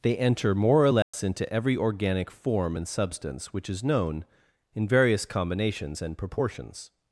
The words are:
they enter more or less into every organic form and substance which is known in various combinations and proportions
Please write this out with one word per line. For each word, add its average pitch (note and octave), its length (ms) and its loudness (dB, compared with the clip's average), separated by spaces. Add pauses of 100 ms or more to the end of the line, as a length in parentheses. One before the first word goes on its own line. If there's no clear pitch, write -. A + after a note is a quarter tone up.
they A#2 160 2
enter A#2+ 380 2
more B2 280 6
or C#3 80 6
less A2+ 340 0
into - 280 -2
every A#2+ 240 0
organic G2 560 0
form F#2 440 -2
and E2+ 140 -4
substance E2+ 640 -6
which F#2+ 160 -6
is G2 160 -6
known F2 400 0 (500)
in G#2+ 140 -2
various B2 380 4
combinations F2+ 760 -4
and D#2+ 160 -8
proportions - 760 -6 (200)